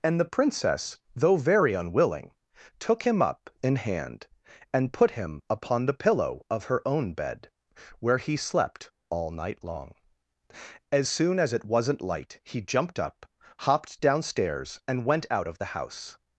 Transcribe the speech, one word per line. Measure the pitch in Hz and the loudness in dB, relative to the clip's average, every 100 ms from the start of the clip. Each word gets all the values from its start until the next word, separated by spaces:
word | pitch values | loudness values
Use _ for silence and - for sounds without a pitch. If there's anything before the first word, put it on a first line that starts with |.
And | 160 170 | 2 2
the | |
princess, | 170 - 285 - 92 71 - - _ | 0 2 2 2 0 0 -6 -14 _
though | - 160 | 2 4
very | 190 135 208 143 | 4 4 4 4
unwilling, | 92 87 92 127 76 - _ _ - - _ | 2 0 2 2 0 -10 _ _ -20 -20 _
took | - 226 | -2 0
him | 240 214 | 2 2
up | 101 - - _ | 2 0 -14 _
in | 127 | 0
hand, | 135 117 87 62 57 - _ _ - - | 0 0 -4 -4 -12 -18 _ _ -20 -2
and | 131 131 | -2 0
put | - 233 | 2 2
him | - 80 76 _ | 2 -8 -10 _
upon | 110 - 120 127 | -6 -2 0 0
the | |
pillow | 135 214 170 73 64 _ | 2 2 2 0 -6 _
of | 113 - | -6 -2
her | 127 - | -2 0
own | 147 107 | -2 -2
bed, | 85 71 - - _ _ - - - | -4 -6 -8 -16 _ _ -20 -20 -6
where | 117 127 | 0 0
he | - 151 | 0 -4
slept | - 175 78 - - _ _ | -2 -2 -2 -6 -20 _ _
all | 85 82 | -6 -4
night | 80 87 - | -6 -8 -8
long. | 85 82 67 - _ _ _ _ _ - - - _ | -10 -10 -12 -20 _ _ _ _ _ -20 -20 -20 _
As | 143 135 | 0 2
soon | - 165 185 | 0 2 2
as | 147 | 2
it | 113 | 0
wasn't | 104 117 120 143 | 2 2 2 -2
light | 92 80 67 - | -2 -4 -6 -20
he | - 123 | -10 -8
jumped | 98 127 175 - | 0 0 0 -4
up, | 76 _ - _ - - | -6 _ -20 _ -20 -4
hopped | - 147 - - | 2 2 0 2
downstairs, | 143 147 160 - 90 71 65 - - | 2 2 0 -2 0 -2 -8 -10 -4
and | 127 117 | -2 0
went | 156 - | 0 0
out | 107 92 | -2 -2
of | 80 | -8
the | - | -8
house. | - 62 - - - _ | -6 -8 -10 -16 -18 _